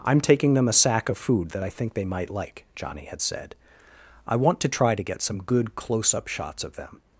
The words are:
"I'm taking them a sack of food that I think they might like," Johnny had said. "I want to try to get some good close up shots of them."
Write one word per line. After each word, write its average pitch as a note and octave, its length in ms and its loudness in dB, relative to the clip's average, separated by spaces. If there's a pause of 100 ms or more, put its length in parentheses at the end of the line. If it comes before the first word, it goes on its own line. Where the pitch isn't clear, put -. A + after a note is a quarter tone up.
"I'm C#3+ 180 4
taking C#3+ 320 4
them C3 140 4
a A#2 60 2
sack A2+ 360 4
of A#2+ 80 -2
food F#2 320 0
that F#2+ 140 -6
I F#2+ 80 -4
think A2+ 240 -6
they G2 120 -4
might F#2 260 -4
like," - 360 -8 (100)
Johnny D2 300 -12
had - 160 -10
said. - 360 -6 (720)
"I A#2 100 0
want D3 260 4
to C#3 60 2
try A#2+ 260 2
to G2+ 100 -4
get F2+ 180 -6
some G2 200 -2
good A#2 340 0
close - 380 0
up - 140 -6
shots - 360 -8
of - 120 -12
them." - 240 -14 (200)